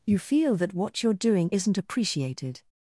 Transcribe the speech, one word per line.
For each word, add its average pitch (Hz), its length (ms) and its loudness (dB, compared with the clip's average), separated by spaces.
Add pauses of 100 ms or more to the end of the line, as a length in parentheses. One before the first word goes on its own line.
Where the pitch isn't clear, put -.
You 208 120 2
feel 285 380 2
that 180 180 -2
what 180 300 -4
you're 226 100 4
doing 190 380 2
isn't 202 280 0
appreciated. 135 840 -4 (220)